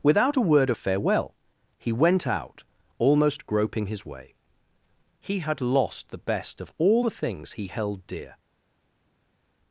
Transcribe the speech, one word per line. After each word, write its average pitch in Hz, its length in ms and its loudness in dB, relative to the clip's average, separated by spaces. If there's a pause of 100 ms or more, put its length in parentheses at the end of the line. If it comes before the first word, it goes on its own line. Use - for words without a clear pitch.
Without 208 320 2
a 269 60 2
word 147 300 4
of 120 80 0
farewell 104 580 -2 (420)
he 117 160 -2
went 170 340 2
out, 80 360 -6 (360)
almost 147 480 2
groping 107 400 0
his 104 180 -8
way. 65 300 -14 (840)
He 196 180 -4
had 151 220 -4
lost 127 500 0
the 95 60 -10
best - 440 -6
of 90 160 -12
all 214 260 2
the 240 160 -4
things 92 340 -6
he 101 140 -6
held 104 420 -4
dear. 73 280 -10 (1400)